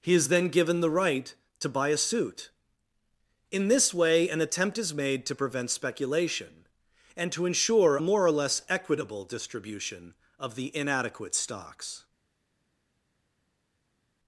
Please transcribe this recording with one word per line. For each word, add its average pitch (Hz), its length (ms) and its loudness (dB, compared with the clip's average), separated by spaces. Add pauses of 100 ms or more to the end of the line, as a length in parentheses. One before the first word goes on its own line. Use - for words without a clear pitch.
He 175 140 4
is 151 140 4
then 175 200 4
given 170 320 2
the 165 80 2
right 156 440 0 (260)
to 151 100 -4
buy 135 200 0
a 151 80 2
suit. 160 520 -2 (1000)
In 196 160 0
this 247 260 4
way 170 360 4
an 156 120 -2
attempt 185 380 0
is 170 160 -6
made 135 320 -2
to 139 80 -4
prevent 123 340 -4
speculation 135 960 -4 (500)
and 175 160 0
to 170 140 -2
ensure 180 540 4
more 190 240 2
or 165 80 6
less 143 380 0
equitable 110 560 -2
distribution 104 880 -10 (260)
of 123 160 -8
the 131 200 -8
inadequate 131 580 -4
stocks. - 720 -8 (2250)